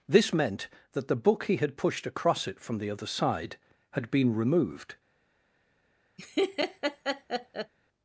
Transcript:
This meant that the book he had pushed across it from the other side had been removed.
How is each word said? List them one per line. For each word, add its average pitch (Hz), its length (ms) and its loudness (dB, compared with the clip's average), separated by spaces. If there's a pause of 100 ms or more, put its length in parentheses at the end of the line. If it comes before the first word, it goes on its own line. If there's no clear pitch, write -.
This 202 260 6
meant 135 340 0 (260)
that 135 140 -4
the 135 80 2
book 208 300 2
he 196 120 2
had 143 220 -2
pushed - 300 -2
across - 400 0
it 98 140 -10
from 113 180 -6
the 104 120 -4
other 104 160 -8
side 98 500 -2 (340)
had 117 200 -6
been 131 240 4
removed. 113 600 0 (3000)